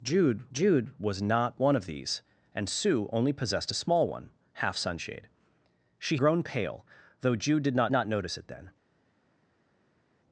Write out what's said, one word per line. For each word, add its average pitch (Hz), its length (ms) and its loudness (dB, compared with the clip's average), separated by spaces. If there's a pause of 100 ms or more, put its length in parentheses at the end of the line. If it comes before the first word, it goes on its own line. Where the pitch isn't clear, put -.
Jude 123 500 2
jude 135 460 2
was 101 240 -2
not 113 380 2
one 139 160 4
of 101 120 -2
these, 71 360 -8 (320)
and 101 140 -4
Sue 139 420 0
only 123 220 2
possessed 110 380 -4
a - 100 -6
small 170 260 2
one, 64 240 -8 (220)
half 101 240 -4
sunshade. - 500 -8 (720)
She - 200 -2
grown 151 280 2
pale, 80 420 -6 (340)
though 127 140 2
Jude 143 300 2
did 135 100 0
not 123 180 2
not 123 160 2
notice 101 300 -2
it - 120 -16
then. 90 220 -16 (1600)